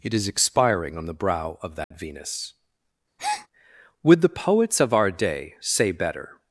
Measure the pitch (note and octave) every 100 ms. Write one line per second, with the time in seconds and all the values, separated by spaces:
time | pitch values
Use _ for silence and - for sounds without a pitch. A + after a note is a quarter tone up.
0 | B2+ A2 G2+ - - - B2 F#2+ D#2 D#2+
1 | E2 D#2 G2 E2+ D#2+ - F#2 D#2+ D2+ -
2 | E2 C#2+ - - - _ _ _ _ _
3 | _ _ - G#5+ - _ _ - - _
4 | D3+ E3+ F3 - - G#3+ A3+ - C3 A2
5 | G2+ F2 G2+ C#2+ D2 - - - G#2+ F2
6 | E2+ D2 - - _